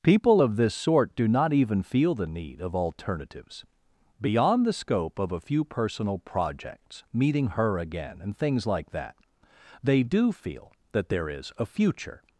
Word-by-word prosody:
People 215 +5 +7
of 120 -7 +4
this 115 -1 +2
sort 160 -1 +3
do 120 -3 +2
not 145 +8 +3
even 110 -9 +3
feel 155 - +2
the - - -3
need 80 -3 -10
of 90 -1 -6
alternatives. 90 -3 -6 0.6
Beyond 205 - +4
the 220 - +2
scope 85 - -3
of 95 -2 -2
a 85 - -4
few 150 - -1
personal 110 - -3
projects, - - -6
meeting 140 +2 +2
Her 110 -5 0
again, 85 +1 -8
and 105 +2 -8
things 135 -8 0
like 95 -8 -3
that, - - -8 0.7
they 135 -2 +4
do 210 - +2
feel - - -12 0.2
that - - -1
there 85 -4 -2
is 70 -3 -10
a - - -1
future. - - -2
115 Hz, 170 wpm, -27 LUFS, 90-145 Hz, 0.7 s, People